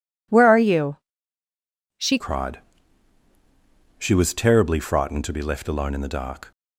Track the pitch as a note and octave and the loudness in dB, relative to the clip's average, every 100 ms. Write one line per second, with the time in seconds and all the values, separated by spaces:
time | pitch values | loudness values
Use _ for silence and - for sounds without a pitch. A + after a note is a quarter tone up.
0 | _ _ _ A3 A#3+ A3+ A3 E3 D3 D3 | _ _ _ 4 6 6 4 0 -2 -8
1 | _ _ _ _ _ _ _ _ _ _ | _ _ _ _ _ _ _ _ _ _
2 | - C4+ - C#2 C2 - _ _ _ _ | -4 -4 -2 -6 -6 -10 _ _ _ _
3 | _ _ _ _ _ _ _ _ _ _ | _ _ _ _ _ _ _ _ _ _
4 | - F#2 F2 - A#2 A2+ E2 D#2+ - D#2 | 0 2 2 0 4 4 4 -2 0 -2
5 | C#2+ D2 D2 D2 D2 D2 - D2+ C#2+ C#2 | -2 -6 -6 -6 -6 -6 -6 -6 -4 -6
6 | C#2 C#2+ C2+ C2+ - _ _ | -6 -8 -10 -14 -20 _ _